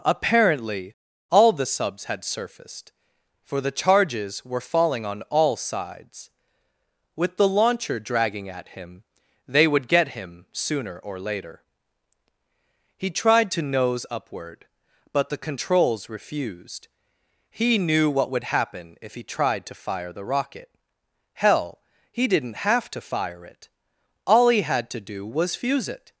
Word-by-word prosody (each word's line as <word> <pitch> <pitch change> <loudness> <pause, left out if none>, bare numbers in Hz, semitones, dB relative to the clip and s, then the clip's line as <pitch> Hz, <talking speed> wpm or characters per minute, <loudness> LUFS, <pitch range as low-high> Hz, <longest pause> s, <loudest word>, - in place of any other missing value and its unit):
Apparently 115 - +2 0.3
all 220 +6 +8
the 135 -4 -3
subs 125 -6 -3
had - - -6
surfaced, - - -8 0.5
for 140 - -4
the 140 0 -2
charges 145 - +2
were 125 -1 -6
falling 165 -9 +1
on 100 +1 -6
all 155 0 +3
sides. - - -8 0.9
With 180 +3 -2
the 200 - +6
launcher 225 - +1
dragging 105 -3 -2
at 90 -1 -12
him, 90 +1 -15 0.4
they 150 +5 +6
would 145 -4 +1
get 170 +2 +5
him 85 -1 -12
sooner 130 - -4
or 100 -2 -10
later. 100 0 -7 1.4
He 190 - -3
tried 225 +4 +4
to 170 - -1
nose 130 -4 0
upward, 85 -7 -11 0.5
but 140 -1 +1
the 145 - -4
controls 140 - 0
refused. 110 -4 -9 0.6
He 230 0 +2
knew 155 -5 +3
what 135 -2 0
would 125 -2 -2
happen 90 -8 -3
if - - -14
he - - -10
tried - - -1
to - - -11
fire 90 -1 -7
the 100 - -11
rocket. 140 - -4 0.6
Hell, - - +2 0.3
he 250 +1 0
didn't 140 - -1
have 235 +1 +2
to - - -8
fire 85 0 -6
it. - - -21 0.6
All 235 +4 +7
he 235 -3 +5
had 120 - -2
to 120 - -6
do 100 -1 -10
was 165 +11 -1
fuse 265 +2 -1
it. - - -10
135 Hz, 145 wpm, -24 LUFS, -, 1.4 s, all